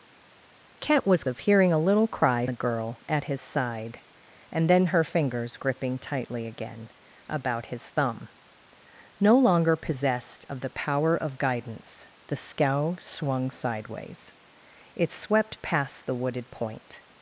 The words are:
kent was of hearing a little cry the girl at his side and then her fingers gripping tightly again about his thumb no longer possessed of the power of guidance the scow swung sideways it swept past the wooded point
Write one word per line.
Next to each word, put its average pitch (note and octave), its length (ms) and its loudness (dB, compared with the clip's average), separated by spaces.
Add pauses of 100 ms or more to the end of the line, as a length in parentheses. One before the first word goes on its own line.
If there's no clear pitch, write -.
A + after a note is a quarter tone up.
(800)
kent D4+ 260 2
was F#3 200 4
of B2+ 140 -2
hearing F#3+ 320 6
a D#3 100 4
little G#3 260 4
cry B2 380 2
the B2+ 80 -2
girl A#2 460 -2 (100)
at D3+ 160 0
his C#3 160 -4
side A#2 580 -4 (540)
and E3 160 2
then F3+ 180 6
her E3 160 2
fingers B2 560 -2
gripping C3 440 -4
tightly B2 480 -6
again A2+ 440 -10 (380)
about B2+ 380 -4
his A#2+ 180 -10
thumb A#2+ 440 -2 (920)
no G#3 180 6
longer E3+ 380 4
possessed C3 720 -4
of C3+ 120 -8
the C3 100 -6
power D3+ 460 0
of C#3 220 -4
guidance A#2+ 680 -6 (180)
the D3 100 -4
scow D3 640 0
swung C3 500 -2
sideways - 840 -8 (600)
it - 180 0
swept - 500 -2
past - 440 -4
the C3 80 -2
wooded B2 360 -4
point - 500 -8 (220)